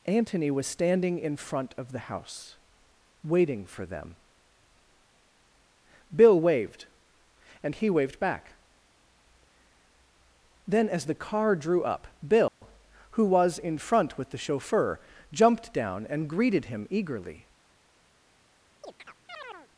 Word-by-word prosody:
Antony 190 -6 0
was 140 -1 -1
standing 180 +2 0
in 150 -2 -4
front 135 -3 -6
of 130 -1 -11
the 130 - -8
house, 110 - -12 0.7
waiting 155 - +1
for - - -12
them. - - -13 2.0
Bill 220 -5 +10
waved, 170 +1 0 0.8
and 145 0 -4
he 220 0 0
waved 145 -7 0
back. - - -4 2.1
Then 215 +3 +3
as 175 -5 -3
the 155 0 -3
car 215 -1 0
drew 170 +1 0
up, - - -4 0.2
Bill, 220 +9 +3 0.4
who 225 - +2
was 180 -2 +4
in 165 -3 -4
front 225 +10 +1
with - - -8
the - - -9
chauffeur, - - -1 0.3
jumped 230 0 +4
down 95 +4 -4
and 150 +1 -4
greeted 200 - +1
him 110 -3 -9
eagerly. 150 - -6
170 Hz, 110 wpm, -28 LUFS, 145-210 Hz, 2.1 s, Bill